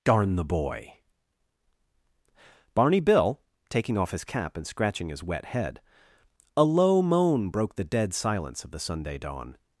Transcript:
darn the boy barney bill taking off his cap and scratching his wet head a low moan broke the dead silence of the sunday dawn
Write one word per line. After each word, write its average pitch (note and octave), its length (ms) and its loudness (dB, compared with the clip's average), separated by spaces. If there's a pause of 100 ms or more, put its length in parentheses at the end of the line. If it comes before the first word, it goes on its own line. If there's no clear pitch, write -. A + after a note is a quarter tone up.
darn G#2 320 4
the F2 100 -2
boy C#2+ 520 -4 (1800)
barney D3 260 4
bill D3+ 400 2 (300)
taking A2+ 300 0
off F#2 100 0
his F2+ 140 -6
cap F#2 340 -6
and D#2+ 80 -8
scratching G2+ 440 -4
his D2 140 -8
wet E2+ 220 -6
head F#2+ 340 -6 (800)
a D3 60 4
low F#3 400 4
moan E3+ 460 2
broke G#2+ 260 -2
the - 80 -4
dead G#2 320 -2
silence F2 480 -4
of - 80 -14
the - 80 -10
sunday D2 400 -6
dawn C2+ 380 -10 (240)